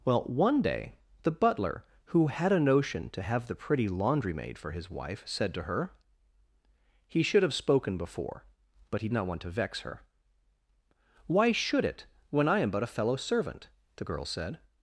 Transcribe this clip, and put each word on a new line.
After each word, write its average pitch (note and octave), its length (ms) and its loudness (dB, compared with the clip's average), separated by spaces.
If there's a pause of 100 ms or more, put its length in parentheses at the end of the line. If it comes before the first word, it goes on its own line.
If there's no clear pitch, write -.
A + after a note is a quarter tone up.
Well, A#2+ 180 4
one A3 380 4
day B1+ 340 -2 (280)
the E3 80 2
butler, E3 520 0 (220)
who E3 220 4
had E3 240 0
a F#3+ 80 4
notion C#3 520 2
to - 100 -8
have A#2 260 -2
the - 100 -6
pretty B2+ 320 0
laundry G2 460 0
maid A#1+ 240 -8
for D2+ 140 -8
his F2 180 -8
wife, D2+ 360 -8
said G2 280 -2
to E2+ 100 -6
her, G#2+ 280 -4 (1120)
he E3 160 0
should G3 200 4
have D#3+ 120 0
spoken B2+ 440 2
before - 460 -8 (460)
but G#2+ 120 -2
he A2 100 -4
not G#2 140 0
want F2 160 -4
to F2 80 -8
vex F#2+ 300 -4
her. - 220 -12 (1200)
"Why G#3+ 260 4
should - 320 0
it - 220 -4 (240)
when D3 180 4
I G3 120 4
am A2+ 100 2
but G2+ 120 0
a A#2+ 40 -2
fellow A#2+ 300 0
servant?" - 520 -4 (280)
the - 80 -8
girl D2 200 -4
said. - 340 -6 (240)